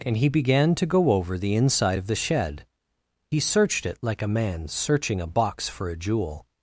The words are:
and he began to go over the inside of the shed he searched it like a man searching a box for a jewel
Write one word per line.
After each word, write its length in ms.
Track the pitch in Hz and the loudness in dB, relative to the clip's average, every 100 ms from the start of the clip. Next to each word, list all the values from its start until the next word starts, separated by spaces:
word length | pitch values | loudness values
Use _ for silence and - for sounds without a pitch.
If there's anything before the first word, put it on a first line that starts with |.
and 140 | 131 110 | -2 2
he 120 | 143 | 2
began 440 | 151 127 131 156 | 2 2 4 4
to 120 | 175 165 | 2 2
go 240 | 185 165 | 2 4
over 260 | 98 87 92 | 2 0 -2
the 160 | 101 | 0
inside 460 | 107 135 - 101 95 | 2 2 2 0 0
of 100 | 95 | -2
the 80 | |
shed 500 | 107 - 160 80 76 - _ _ _ _ _ _ | -4 0 -2 -2 -6 -16 _ _ _ _ _ _
he 140 | 151 | -2
searched 440 | - 208 208 - | 0 2 2 0
it 140 | 90 85 | -4 -4
like 220 | 117 107 | -4 -2
a 60 | 104 | -2
man 400 | 110 107 82 80 | 0 0 -4 -8
searching 520 | - - 147 - 101 | -6 0 0 0 -4
a 60 | 80 | -2
box 400 | 101 107 - - | -2 -2 -4 -12
for 220 | - 90 | -6 -8
a 80 | 82 | -6
jewel 500 | 90 113 82 76 - _ | -2 -2 -2 -8 -16 _